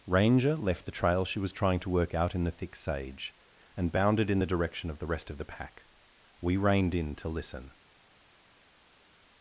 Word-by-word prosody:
Ranger 120 +10 +6
left 95 - -2
the - - -8
trail 90 +2 +2
she 105 - -2
was 95 -2 -2
trying 95 -2 +2
to 90 - -7
work 90 -2 +1
out 85 +2 +1
in 90 -1 0
the 85 - 0
thick 85 - -11
sage, 65 -1 -5 0.4
and 85 -3 -1
bounded 105 +2 +4
in 95 -1 +3
the 95 - +2
direction 85 -1 -2
of 75 - -11
the - - -7
rest - - -3
of - - -10
the - - -8
pack. - - -14 0.5
We 90 +2 +1
reined 100 -2 +3
in 75 -5 -2
to - - -7
listen. 70 -5 -6
90 Hz, 190 wpm, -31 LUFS, 85-100 Hz, 0.5 s, Ranger